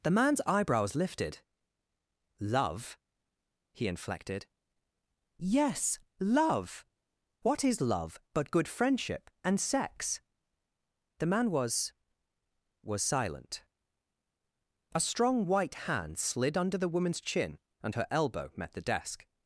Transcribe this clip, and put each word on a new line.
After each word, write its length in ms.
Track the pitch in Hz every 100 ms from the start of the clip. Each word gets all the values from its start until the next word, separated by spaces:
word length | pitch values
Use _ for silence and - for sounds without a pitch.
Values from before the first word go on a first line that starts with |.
The 80 | 156
man's 300 | 202 269 294 -
eyebrows 480 | 196 202 117 101
lifted. 460 | 139 180 - 80 - _ _ _ _ _ _ _ _ _ _
"Love?" 580 | 101 123 107 87 - - _ _ _ _ _ _ _
he 160 | - 107
inflected. 600 | 87 - 85 - 98 - _ _ _ _ _ _ _ _ -
"Yes, 640 | 180 262 294 170 - - - _
love. 640 | 196 262 320 113 90 - - _ _ _ _ _
What 200 | 220 285
is 220 | 269 233
love 340 | 123 95 82 - _
but 160 | 156 143
good 180 | 170 156
friendship 600 | - 247 262 - 90 - _
and 160 | 180 196
sex?" 640 | - 269 - - - - _ _ _ _ _ _ _ _ _ _
The 80 | 160
man 240 | 202 240
was 420 | 151 120 - - _ _ _ _ _ _ _ _ _
was 220 | - 104
silent. 640 | - 139 104 69 - - _ _ _ _ _ _ _ _ _ _ _ _ _
A 60 | 165
strong 440 | - - 240 254
white 300 | 175 196 185 - -
hand 280 | 135 78 80
slid 400 | - 123 127 180
under 200 | 185 190
the 160 | 180
woman's 260 | 170 175 165
chin 400 | - 190 92 76 _ _
and 100 | 110
her 120 | 117 -
elbow 400 | 147 147 90 69
met 180 | - 85
the 120 | -
desk. 420 | 85 107 - - - _